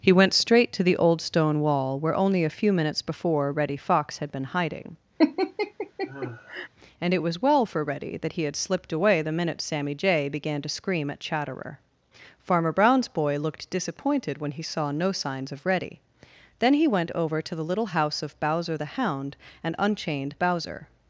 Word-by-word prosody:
He 190 Hz, -, +7 dB
went 190 Hz, +1 st, +7 dB
straight 235 Hz, +1 st, +6 dB
to 195 Hz, -, 0 dB
the 180 Hz, 0 st, +4 dB
old 165 Hz, -1 st, +4 dB
stone 155 Hz, -3 st, +2 dB
wall 135 Hz, -3 st, +1 dB
where 160 Hz, +2 st, 0 dB
only 195 Hz, -2 st, +3 dB
a 155 Hz, -, +2 dB
few 210 Hz, +6 st, +1 dB
minutes 155 Hz, -4 st, 0 dB
before 155 Hz, -3 st, -1 dB
Reddy 145 Hz, -1 st, -1 dB
Fox 150 Hz, +3 st, 0 dB
had 150 Hz, -1 st, -7 dB
been 135 Hz, -1 st, -6 dB
hiding, 170 Hz, +2 st, -4 dB, 2.0 s
and 175 Hz, +2 st, 0 dB
it 180 Hz, -, +3 dB
was 170 Hz, +1 st, -3 dB
well 280 Hz, -4 st, +5 dB
for 155 Hz, -4 st, -3 dB
Reddy 145 Hz, -1 st, -6 dB
that 160 Hz, -, -3 dB
he 165 Hz, -4 st, -3 dB
had 145 Hz, -, -4 dB
slipped 185 Hz, -3 st, -2 dB
away 185 Hz, +1 st, +4 dB
the 155 Hz, 0 st, -4 dB
minute 165 Hz, -2 st, -2 dB
Sammy 145 Hz, -2 st, -3 dB
Jay 155 Hz, -1 st, +2 dB
began 150 Hz, 0 st, -4 dB
to 150 Hz, -, -8 dB
scream 150 Hz, -2 st, -2 dB
at -, -, -11 dB
Chatterer. 145 Hz, -5 st, -6 dB, 0.7 s
Farmer 165 Hz, -3 st, +2 dB
Brown's 240 Hz, +6 st, +5 dB
boy 145 Hz, -3 st, -1 dB
looked 155 Hz, +1 st, -5 dB
disappointed 185 Hz, -, -2 dB
when 145 Hz, -1 st, -5 dB
he 165 Hz, -, -10 dB
saw 155 Hz, -3 st, -3 dB
no 175 Hz, +7 st, 0 dB
signs 140 Hz, -6 st, -5 dB
of 140 Hz, +6 st, -12 dB
Reddy. 185 Hz, -1 st, -1 dB, 0.6 s
Then 245 Hz, +4 st, +6 dB
he 310 Hz, +3 st, +5 dB
went 180 Hz, -, +1 dB
over 160 Hz, -2 st, -2 dB
to 180 Hz, -, -8 dB
the 160 Hz, -1 st, -5 dB
little 200 Hz, +8 st, -1 dB
house 155 Hz, -4 st, 0 dB
of 150 Hz, -1 st, -9 dB
Bowser 160 Hz, +1 st, -1 dB
the 150 Hz, -, -8 dB
Hound 140 Hz, -, -3 dB, 0.3 s
and 165 Hz, +1 st, -3 dB
unchained 155 Hz, -9 st, -2 dB
Bowser. 180 Hz, -2 st, -2 dB
160 Hz, 190 wpm, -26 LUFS, 150-185 Hz, 2.0 s, He